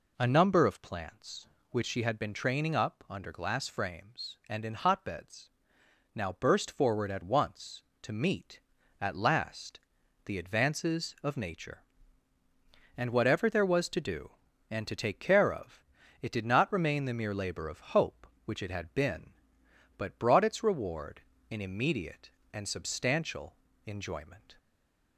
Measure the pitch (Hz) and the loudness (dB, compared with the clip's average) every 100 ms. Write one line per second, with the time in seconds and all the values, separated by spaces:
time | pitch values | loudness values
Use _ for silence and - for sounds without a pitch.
0 | _ - 123 143 196 185 120 - - 87 | _ 0 4 6 6 6 4 2 -10 -10
1 | 80 - - - - _ _ 123 113 123 | -10 -14 -16 -16 -18 _ _ -4 -2 -2
2 | 117 110 107 101 131 135 160 139 123 _ | -2 -2 -6 -2 -2 0 0 0 0 _
3 | - 98 90 82 90 127 - - 98 85 | -12 -10 -10 -6 -2 -2 -4 -4 -4 -6
4 | 101 - - - - 107 110 110 180 196 | -18 -16 -16 -16 -10 -6 -6 0 0 0
5 | - 82 - - - _ _ _ _ _ | -4 -10 -12 -20 -20 _ _ _ _ _
6 | _ - 98 92 131 196 - - 131 107 | _ -6 -6 0 2 2 0 0 0 2
7 | 101 95 90 135 - - - - _ _ | -2 -6 0 2 2 -6 -18 -18 _ _
8 | - 107 170 135 - - _ _ _ _ | -10 -2 -2 -2 -8 -20 _ _ _ _
9 | 101 82 117 151 - - - - _ _ | -6 0 2 2 -2 -10 -18 -18 _ _
10 | _ _ - 98 90 107 135 156 170 165 | _ _ -8 -6 -2 0 2 0 -4 -4
11 | - - 147 143 92 80 - - _ _ | -6 -6 -6 -4 -6 -8 -14 -16 _ _
12 | - _ _ _ _ _ _ - - - | -20 _ _ _ _ _ _ -20 -18 -6
13 | 123 120 120 147 226 214 196 175 170 180 | 0 4 4 4 4 2 4 2 2 -4
14 | 143 78 - _ _ _ _ 110 107 107 | -4 -6 -8 _ _ _ _ -6 -6 -4
15 | 107 - - 196 147 80 - - _ _ | -4 -4 4 6 6 0 -10 -20 _ _
16 | - _ 120 120 110 131 196 196 156 147 | -20 _ -4 -4 4 4 4 2 2 0
17 | 135 117 110 98 92 87 85 - - 214 | -2 -2 -2 -2 -4 -4 -8 -10 0 2
18 | - _ - _ - 110 92 90 82 - | 2 _ -20 _ -8 -6 -4 -6 -4 0
19 | 139 80 - _ _ _ _ _ _ - | 0 -2 -12 _ _ _ _ _ _ -8
20 | 98 _ 117 156 214 - 220 170 95 78 | -8 _ 6 6 6 0 0 0 -2 -4
21 | 73 - _ _ _ 110 95 98 139 131 | -8 -14 _ _ _ -8 -6 -2 0 0
22 | 80 - - _ _ 110 101 95 - - | -4 -12 -20 _ _ -10 -8 -6 -6 -2
23 | 127 151 156 - 76 _ _ _ - 101 | 0 0 -2 -8 -12 _ _ _ -12 -8
24 | 95 80 76 92 - - _ _ _ _ | -6 -8 -8 -20 -20 -20 _ _ _ _
25 | _ | _